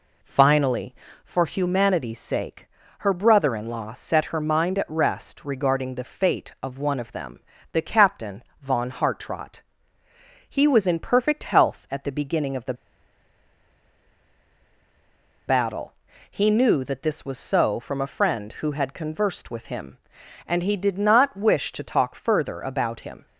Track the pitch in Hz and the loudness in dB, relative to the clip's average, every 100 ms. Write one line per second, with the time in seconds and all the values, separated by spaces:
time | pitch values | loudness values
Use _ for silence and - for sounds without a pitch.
0 | _ _ _ - 139 151 139 117 98 - | _ _ _ 4 6 6 2 -2 -6 -14
1 | - - _ - 170 - 180 185 196 180 | -20 -20 _ 0 0 0 0 2 2 0
2 | 123 113 - 120 85 - - _ _ _ | -2 -8 -4 -4 -4 -12 -20 _ _ _
3 | 202 180 208 214 156 113 113 117 107 117 | -2 2 4 4 4 -2 -4 -6 -8 -8
4 | - 160 - 160 151 156 175 190 - 160 | 0 0 0 -4 0 0 0 -2 -4 0
5 | 139 98 - - 143 135 135 131 131 127 | 0 0 -8 -8 -8 -2 0 0 -2 -6
6 | 123 - 185 120 - - 135 131 143 135 | -10 -2 0 0 -6 -10 -10 -4 -2 -2
7 | 113 92 67 - _ - - 165 - 220 | -4 -8 -10 -14 _ -20 -6 -4 0 4
8 | 196 - 110 98 - _ 139 123 123 - | 4 4 -10 -10 -16 _ -2 -2 -2 -2
9 | 143 107 - 90 69 - _ _ _ _ | -2 -2 -8 -8 -8 -16 _ _ _ _
10 | _ _ - - _ - 294 254 190 165 | _ _ -20 -20 _ 0 4 4 2 -2
11 | - - - 302 - 180 120 - _ 139 | 0 0 2 -4 2 4 4 0 _ -6
12 | 143 139 139 156 143 135 120 120 _ _ | -4 -4 -2 -2 -2 -4 -6 -8 _ _
13 | _ _ _ _ _ _ _ _ _ _ | _ _ _ _ _ _ _ _ _ _
14 | _ _ _ _ _ _ _ _ _ _ | _ _ _ _ _ _ _ _ _ _
15 | _ _ _ _ - 131 117 98 - _ | _ _ _ _ 0 2 2 -4 -10 _
16 | _ - - - 208 214 254 156 127 135 | _ -20 -16 0 2 4 4 2 0 -2
17 | 156 147 139 131 - 185 120 107 - 139 | -2 -4 -8 -8 0 2 2 0 -4 -4
18 | 135 - 196 117 104 - 151 143 156 - | -4 0 0 0 -6 -6 -4 -2 -6 -4
19 | 156 156 208 - - 117 - 120 69 - | -8 -2 -2 -2 -8 -10 -8 -10 -10 -18
20 | _ - - - - 175 180 202 196 180 | _ -20 -20 -20 -4 -2 0 0 0 0
21 | 208 226 269 196 214 160 - - 143 143 | 4 4 4 2 2 2 -2 -8 -2 0
22 | 123 - - 196 139 90 - 131 117 117 | 0 -2 0 0 0 -6 -6 -2 -4 -4
23 | - 65 _ | -12 -14 _